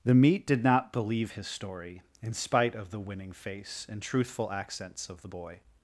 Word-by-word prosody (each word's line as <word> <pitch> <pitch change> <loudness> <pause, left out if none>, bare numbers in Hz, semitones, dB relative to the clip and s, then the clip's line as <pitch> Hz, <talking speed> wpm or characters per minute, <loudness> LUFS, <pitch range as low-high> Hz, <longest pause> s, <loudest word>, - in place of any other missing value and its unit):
The 125 +1 +6
meat 150 +10 +8
did 140 -5 +3
not 130 0 +5
believe 115 -2 -1
his 100 - -9
story, 90 -2 -9 0.2
in 115 0 -5
spite 120 0 +3
of 105 -5 -10
the 105 - -8
winning 95 -2 -10
face 100 +2 -9
and 105 -1 -10
truthful 125 0 -1
accents 100 -1 -7
of 90 0 -15
the 100 - -14
boy. 90 -2 -12
105 Hz, 195 wpm, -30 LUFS, 95-120 Hz, 0.2 s, meat